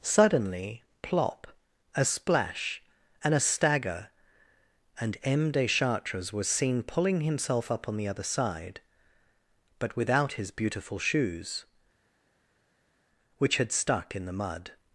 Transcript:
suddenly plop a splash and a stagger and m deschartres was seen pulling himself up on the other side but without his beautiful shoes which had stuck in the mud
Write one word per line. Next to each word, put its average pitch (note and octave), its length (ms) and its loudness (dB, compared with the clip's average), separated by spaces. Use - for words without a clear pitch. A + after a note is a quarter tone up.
suddenly A2 800 4
plop - 460 -2
a C#3 100 4
splash - 760 0
and D3+ 100 2
a D3 60 4
stagger A#2 680 0
and A2+ 240 -2
m D3+ 280 2
deschartres A#2+ 800 0
was G#2 160 -2
seen B2+ 360 0
pulling F3+ 380 0
himself C#3+ 500 -2
up A2+ 160 -4
on G#2+ 100 -4
the G#2 100 -2
other G2 160 -6
side F2+ 580 -4
but G#2+ 160 -4
without B2 380 2
his F#2+ 180 -8
beautiful G#2 480 -4
shoes F#2+ 680 -2
which C3+ 200 4
had A#2+ 140 0
stuck - 440 -2
in F#2+ 100 -6
the F2+ 80 -6
mud F2+ 380 -4